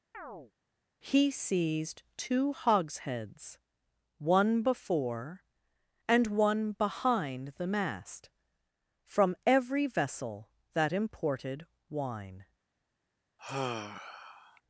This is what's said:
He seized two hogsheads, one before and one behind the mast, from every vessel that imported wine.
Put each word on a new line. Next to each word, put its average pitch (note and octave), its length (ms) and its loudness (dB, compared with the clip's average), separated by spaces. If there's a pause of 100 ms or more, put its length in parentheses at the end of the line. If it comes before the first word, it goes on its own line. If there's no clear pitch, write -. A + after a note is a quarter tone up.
(1040)
He C#4 280 4
seized D#3+ 720 -2 (140)
two C4+ 340 0
hogsheads, C#3+ 1040 0 (600)
one G3 420 4
before D3+ 840 -2 (680)
and A#3 180 6
one G#3+ 460 2
behind D#3 840 0
the F3+ 120 -2
mast, F3+ 640 -4 (720)
from F#3 320 2 (100)
every C4 400 4
vessel B2 640 -4 (220)
that D#3 180 2
imported D#3 760 -4 (220)
wine. G#2+ 600 -6 (2250)